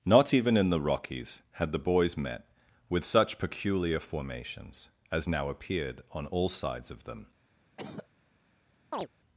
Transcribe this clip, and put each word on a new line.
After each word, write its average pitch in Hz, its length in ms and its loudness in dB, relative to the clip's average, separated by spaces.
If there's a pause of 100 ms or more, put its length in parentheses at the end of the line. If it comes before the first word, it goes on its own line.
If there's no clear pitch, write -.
Not 123 280 8
even 120 240 6
in 95 140 6
the 82 100 2
Rockies 67 600 -4 (100)
had 80 180 -4
the 80 60 -2
boys 87 400 2
met 65 280 -6 (440)
with 87 160 0
such - 340 2
peculiar 90 600 -2
formations - 880 -10 (220)
as 82 160 -2
now 71 220 0
appeared 69 520 -6 (100)
on 73 160 -8
all 90 200 0
sides 64 420 -6
of 67 140 -16
them. - 220 -14 (2000)